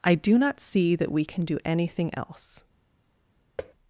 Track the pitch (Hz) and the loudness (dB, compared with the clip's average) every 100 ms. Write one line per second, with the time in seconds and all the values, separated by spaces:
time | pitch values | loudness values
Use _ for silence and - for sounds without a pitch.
0 | 180 170 202 240 277 - - 196 170 170 | 4 2 4 4 4 -2 -2 0 2 2
1 | 160 151 156 - 160 151 - 165 170 - | 0 -2 -2 -4 -4 -4 -2 -2 -2 -2
2 | 165 - - - - - _ _ _ _ | -4 -4 -10 -14 -18 -20 _ _ _ _
3 | _ _ _ _ _ - - _ | _ _ _ _ _ -12 -12 _